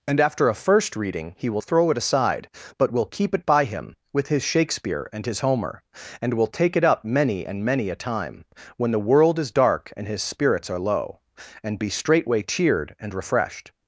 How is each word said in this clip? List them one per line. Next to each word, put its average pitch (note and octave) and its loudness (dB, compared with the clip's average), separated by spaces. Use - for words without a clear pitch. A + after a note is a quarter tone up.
And C#3+ 0
after D3 2
a G#2+ 0
first - 2
reading F2 -4
he B2+ -4
will G#2+ 0
throw E3 2
it A#2+ 2
aside, A2+ 0
but - 4
will A#2 0
keep - -2
it F3+ -6
by D3 4
him, F2 -8
with C#3 0
his D3 2
Shakespeare G2+ -2
and G#2+ -8
his F2 -6
Homer, B2 -2
and A#2+ 0
will A2+ 2
take F3 0
it D#3+ 2
up D3 2
many A#2 0
and G2+ -6
many A#2 -2
a - -8
time, G2+ -6
when A#2 0
the G#2+ 0
world D#3 6
is C3+ -4
dark A2 2
and G#2 -8
his G#2 -6
spirits A2+ -2
are F2+ -4
low, G2 -4
and G#2+ -4
be G#2 -2
straightway A#2+ 0
cheered G2+ 0
and G#2 -10
refreshed. - -4